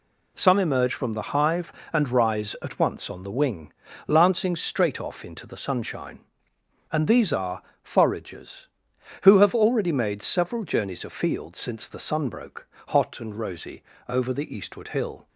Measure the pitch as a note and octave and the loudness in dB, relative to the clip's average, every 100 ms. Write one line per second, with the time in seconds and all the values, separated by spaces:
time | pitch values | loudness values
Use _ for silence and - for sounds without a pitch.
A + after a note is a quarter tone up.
0 | _ _ _ - F#3 G3 F3 C3 B2+ - | _ _ _ 0 4 4 2 2 0 0
1 | A#2+ G#2+ - D3 D3+ E3+ E3+ - - D#3 | -4 -4 -2 0 0 0 -6 -14 -4 -2
2 | C#3 B2 A2+ A2 G#2 - C#3 - D3 C#2+ | 2 4 4 0 -4 -8 -10 0 -2 0
3 | - F2+ F#2+ A#2 C#3+ F2+ D#2 _ - - | -8 -8 -6 -2 -2 -2 -12 _ -20 -16
4 | - D#3 F3+ F3+ F#3 E3+ - - E3+ - | 2 4 4 2 -2 -2 -4 0 0 0
5 | E2 - F#2+ D#2+ - - - B2+ A2 F2 | -8 -10 -12 -12 -12 -10 -4 -4 -4 -8
6 | C#2+ - _ _ _ _ _ _ _ D#3 | -12 -16 _ _ _ _ _ _ _ -2
7 | D#3 A#3+ G3+ G#2 F#2 F2+ _ _ - - | 4 4 4 0 -2 -6 _ _ -2 4
8 | D3+ F2+ - - C2+ - - _ _ _ | 4 2 -8 -16 -16 -18 -20 _ _ _
9 | - - F#3+ G3+ G3+ A#3+ G#3+ B3 F3 C#3+ | -20 6 8 8 6 6 2 2 0 0
10 | G#2+ G#2 - - F3 A#3 G3+ A#2+ G2 F2+ | 0 -2 -2 0 0 -2 0 0 0 -6
11 | F#2 - E3+ G#2 D#2 - - A2+ - F#2+ | -10 -4 -2 -2 -6 -8 -8 -8 -10 -10
12 | - D#3 C3+ D#2 C#2+ - - - - C#3+ | -4 -2 -2 -6 -12 -16 -20 -20 2 2
13 | - - A2 G#2 G#2+ F2 - C#2+ _ - | 2 -6 -8 -4 -6 -6 -10 -12 _ -20
14 | - B2+ B2 B2+ D#3 G#2+ - - - C#3 | -2 -2 0 -4 -4 -8 -10 -12 -6 -4
15 | G2 C#2 _ | -4 -8 _